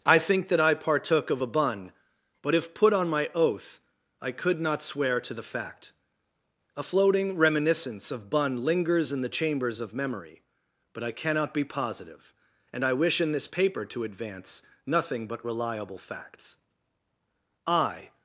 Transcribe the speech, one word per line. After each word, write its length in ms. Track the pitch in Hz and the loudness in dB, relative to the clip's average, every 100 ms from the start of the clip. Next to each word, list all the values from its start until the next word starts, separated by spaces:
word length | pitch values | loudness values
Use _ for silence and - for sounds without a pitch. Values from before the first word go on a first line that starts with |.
I 120 | - 165 | 6 6
think 300 | 165 190 185 | 6 0 2
that 120 | 170 | 4
I 140 | 156 | 4
partook 560 | 156 165 147 - 160 - | 4 2 0 2 0 2
of 140 | 135 | -2
a 40 | 123 | 0
bun, 460 | 151 139 101 92 _ _ _ _ _ | 0 0 -2 -10 _ _ _ _ _
but 140 | 143 | 0
if 180 | 165 160 | 0 0
put 220 | - 214 | 4 4
on 160 | 202 175 | 6 2
my 180 | 151 147 | 0 0
oath 460 | 170 156 101 - - _ _ _ _ | 4 2 2 -10 -20 _ _ _ _
I 100 | 127 | -8
could 260 | 131 180 165 | -2 -2 0
not 240 | 160 151 | 0 -2
swear 380 | - 143 135 123 | -4 -2 0 0
to 140 | - | -2
the 80 | 113 | -10
fact; 500 | - 123 92 - - _ _ _ _ _ _ _ _ - | -8 -8 -8 -14 -20 _ _ _ _ _ _ _ _ -12
a 80 | |
floating 560 | - 185 196 196 196 185 | -2 2 4 4 0 2
reminiscence 760 | 156 151 151 160 131 104 - | 4 4 2 2 -2 -6 -8
of 180 | 123 101 | -8 -2
bun 360 | 151 143 123 131 | 0 0 0 0
lingers 480 | 180 170 170 139 | 0 2 0 0
in 80 | 139 | -2
the 80 | 127 | -4
chambers 500 | - 160 143 123 113 | -2 -2 0 -2 -4
of 140 | 110 | -6
memory, 480 | 113 139 107 82 78 _ _ _ _ _ | -6 -6 -6 -10 -20 _ _ _ _ _
but 100 | - | -8
I 100 | 117 | -6
cannot 420 | - 165 156 147 | -4 -2 0 0
be 100 | 151 | -2
positive, 720 | 143 143 120 - 85 78 - _ _ _ _ | -2 -2 -4 -4 -10 -16 -20 _ _ _ _
and 100 | 123 | -2
I 80 | 131 | 0
wish 300 | 131 170 - | 4 2 2
in 100 | 160 | 2
this 160 | 147 - | 0 -2
paper 380 | - 190 185 104 | 0 0 0 -6
to 180 | 123 | -4
advance 600 | 110 98 110 95 - - - _ - | -6 -6 -8 -8 -6 -6 -6 _ -2
nothing 420 | 165 - 123 107 | -2 0 -6 -4
but 140 | 117 | -6
reliable 560 | 117 113 117 110 101 95 | -4 -4 -4 -4 -8 -12
facts. 580 | - 95 - - - - _ _ _ _ _ _ _ _ _ _ - | -10 -12 -12 -12 -12 -12 _ _ _ _ _ _ _ _ _ _ 0
I 440 | 170 123 82 - _ | 2 2 -2 -16 _